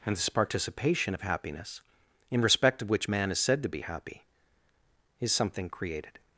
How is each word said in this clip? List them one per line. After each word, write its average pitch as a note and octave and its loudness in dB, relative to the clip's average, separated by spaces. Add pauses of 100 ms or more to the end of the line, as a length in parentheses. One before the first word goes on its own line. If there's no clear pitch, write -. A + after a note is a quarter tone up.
And G#2 0
this - -2
participation - 0
of F#2+ -4
happiness, E2 -6 (500)
in B2 2
respect A#2+ 4
of G#2 -4
which G#2+ 2
man G2+ 0
is F2+ -2
said C#3 2
to A2 -2
be D#2 -6
happy, - -10 (920)
is A#2 0
something G2 0
created. D#2+ -6 (200)